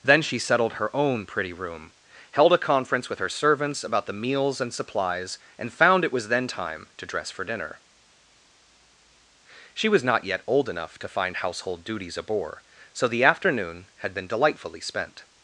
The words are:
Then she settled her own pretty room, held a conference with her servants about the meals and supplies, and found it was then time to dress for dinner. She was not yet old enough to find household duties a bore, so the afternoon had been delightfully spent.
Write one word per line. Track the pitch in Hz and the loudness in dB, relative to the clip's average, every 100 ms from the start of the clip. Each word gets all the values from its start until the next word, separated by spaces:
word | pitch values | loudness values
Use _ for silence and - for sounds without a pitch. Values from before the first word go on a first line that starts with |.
Then | 123 151 | 6 6
she | 151 120 | 4 -4
settled | - 120 113 | 0 2 2
her | - 107 | 0 -2
own | 135 143 120 | 0 0 0
pretty | 95 - 95 | -4 -4 -4
room, | 85 90 80 80 _ _ - - | -6 -8 -8 -14 _ _ -20 -4
held | - 165 | 6 6
a | 175 | 6
conference | - 139 123 127 - | 4 0 2 -4 -2
with | 107 | -6
her | 92 | -4
servants | - 147 143 147 139 | 0 2 2 0 -4
about | 123 110 | -2 -2
the | 104 | -2
meals | 101 120 139 139 131 | -6 -2 0 0 -2
and | 123 | -6
supplies, | - 135 107 92 90 92 - - - | -6 -4 -2 -2 -2 -6 -12 -16 -10
and | 117 | -10
found | - 170 185 | 4 4 6
it | 160 | 2
was | 127 107 | -2 0
then | 123 123 | 0 0
time | - 85 78 - - | -4 -6 -8 -14 -16
to | |
dress | 90 87 - | -8 -6 -8
for | - | -8
dinner. | 90 113 78 - _ _ _ _ _ _ _ _ _ _ _ _ _ _ _ _ _ - - | -6 -6 -8 -12 _ _ _ _ _ _ _ _ _ _ _ _ _ _ _ _ _ -20 -14
She | - 220 | 0 4
was | 202 | 4
not | 123 113 | 6 2
yet | 92 92 - | 2 -4 2
old | 135 127 | 2 2
enough | 87 80 - | -4 -8 -10
to | 95 | -6
find | - 92 87 | -2 -2 -2
household | 92 87 - 87 | -4 -4 -8 -8
duties | 87 110 90 90 | -6 -8 -6 -8
a | |
bore, | - 107 78 - _ - - | -4 -4 -4 -10 _ -20 -18
so | - 123 | -2 0
the | 117 | 4
afternoon | 135 165 196 127 87 85 95 _ | 4 4 -2 -2 -4 -10 -18 _
had | 98 | -8
been | 95 92 | -8 -6
delightfully | 113 151 - 85 85 | 0 0 0 -12 -12
spent. | - 104 87 - - _ | -8 -8 -8 -14 -20 _